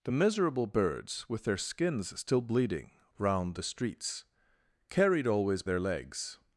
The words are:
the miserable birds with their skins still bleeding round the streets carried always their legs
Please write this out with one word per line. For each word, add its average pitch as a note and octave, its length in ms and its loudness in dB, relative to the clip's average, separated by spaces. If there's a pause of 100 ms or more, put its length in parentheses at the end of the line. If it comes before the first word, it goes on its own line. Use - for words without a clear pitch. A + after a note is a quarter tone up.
the - 80 -4
miserable D#3 580 2
birds F2 600 0
with A2+ 160 -4
their G2+ 140 2
skins D3+ 600 -2
still B2+ 240 2
bleeding A2+ 500 0 (260)
round F#2 380 0
the F2+ 80 -6
streets - 600 -6 (640)
carried F3+ 360 4
always G2+ 380 2
their F2+ 160 0
legs D#2 600 -4 (180)